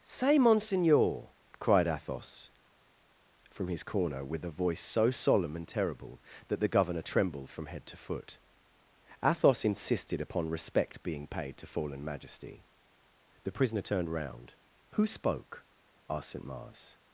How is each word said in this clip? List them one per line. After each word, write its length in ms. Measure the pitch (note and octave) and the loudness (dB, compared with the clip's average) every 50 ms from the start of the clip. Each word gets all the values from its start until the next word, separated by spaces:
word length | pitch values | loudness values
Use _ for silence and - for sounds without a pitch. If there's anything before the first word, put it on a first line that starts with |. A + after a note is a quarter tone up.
| _ | _
"Say 360 | - - - B3+ C4+ D4+ D4 | -8 -4 0 4 6 6 8
monseigneur!" 880 | B3 A#3 A3 G#3+ G#3+ - G3 F#3 F3 E3 D3+ C3+ A2 F2+ D2 A#1+ A#1 - - _ _ _ - _ | 8 8 8 6 4 0 0 2 6 8 8 8 8 4 2 -2 -8 -14 -20 _ _ _ -16 _
cried 280 | - A#2+ G#2 F#2 E2+ | 4 6 6 6 6
Athos, 640 | E2 D#2 D2 - - C2 B1 - - - - - - _ _ _ _ _ _ _ _ _ _ _ _ _ _ _ _ _ _ _ _ | 4 0 -2 -4 -8 -8 -8 -8 -10 -12 -12 -14 -14 _ _ _ _ _ _ _ _ _ _ _ _ _ _ _ _ _ _ _ _
from 180 | - - F#2+ | -8 -6 -4
his 160 | F2 F2 D#2+ - | -4 -4 -6 -6
corner, 400 | - - G2+ F2+ D#2+ C#2 C2+ C#2 | -2 0 0 0 0 -2 -6 -6
with 220 | C2+ D#2+ D#2 D2+ | -6 -6 -6 -6
a 40 | F2 | -8
voice 300 | D2+ F2 F#2 F2 E2 - | -4 -2 0 0 0 -2
so 300 | - - - A2+ A2 B2 | -6 -2 2 2 2 2
solemn 440 | B2+ - - C#3+ B2 G#2 F2 D2+ D#2 | 2 2 2 4 4 4 2 0 -6
and 140 | E2 E2+ | -8 -8
terrible, 540 | - - A2 G2 F2 C#2 B1 A#1 A#1 B1 - _ - - - - | -6 -4 -2 -2 -2 -4 -8 -12 -16 -16 -18 _ -20 -20 -20 -6
that 140 | _ D#2+ D#2 | _ -2 0
the 80 | G2+ G2+ | 0 2
governor 320 | - G#2 F#2 E2 F2 E2 | 4 2 2 2 -2 -4
trembled 480 | - - - A#2+ F#2+ F2+ D2 C#2+ C2+ - | -4 0 2 2 2 2 -2 -6 -10 -10
from 160 | - - D#2+ | -10 -10 -10
head 200 | D#2 - - - | -10 -10 -12 -12
to 100 | - - | -14 -16
foot. 400 | - - - F2 C2+ - - - - _ _ _ _ _ _ _ _ _ _ _ _ _ - - _ | -16 -8 -6 -6 -6 -6 -12 -18 -18 _ _ _ _ _ _ _ _ _ _ _ _ _ -20 -14 _
Athos 440 | - C3+ E3 - - C#3+ B2+ - - | 0 0 2 6 4 4 4 4 0
insisted 560 | G#2+ G2+ - - - A#2+ G#2 - - F2 D2 | 0 0 0 0 0 -2 -2 0 -4 -4 -4
upon 260 | D2+ _ - F#2 E2 | -4 _ -4 -4 -2
respect 560 | D#2+ E2 D#2+ - - _ A2+ F#2 - - - _ | -2 -4 -4 -4 0 _ 0 0 0 -6 -10 _
being 240 | F#2 D#2+ D2 D2 | -6 -6 -6 -8
paid 300 | - - F2 D2+ C#2 C2+ | -8 -8 -8 -8 -8 -10
to 80 | - - | -12 -16
fallen 360 | - - E2+ D2+ D2 C#2 C2+ | -8 -6 -4 -4 -4 -6 -8
majesty. 640 | C#2+ D2+ D2 C#2 C#2 - - - - G#1+ G1+ - - _ _ _ _ _ _ _ _ _ _ _ _ _ _ _ _ | -8 -8 -8 -8 -10 -12 -12 -12 -12 -14 -16 -18 -20 _ _ _ _ _ _ _ _ _ _ _ _ _ _ _ _
The 80 | - | -10
prisoner 300 | - - C3+ A#2 A2 G#2 | 0 0 0 0 0 -4
turned 280 | - - G#2+ F#2 F2 D#2+ | -2 0 -2 -2 0 -2
round. 440 | E2 D#2+ D2+ C2+ A#1+ A#1 B1 - - _ _ _ _ _ _ _ | -2 -4 -4 -6 -8 -12 -18 -20 -20 _ _ _ _ _ _ _
"Who 140 | - - G#3+ | -2 -2 -2
spoke?" 600 | G#3 - - - A2+ D#2+ B1+ - _ - - - _ _ _ _ _ _ _ _ | -2 -2 -2 -2 -2 -2 -2 -6 _ -18 -18 -18 _ _ _ _ _ _ _ _
asked 220 | - D2 D2+ - - | -6 -6 -6 -6 -8
Saint 160 | - - - | -10 -10 -10
Mars. 520 | C#2+ C2+ B1 A1+ A1 A1 - - - - _ _ _ | -10 -10 -12 -12 -14 -14 -14 -14 -14 -16 _ _ _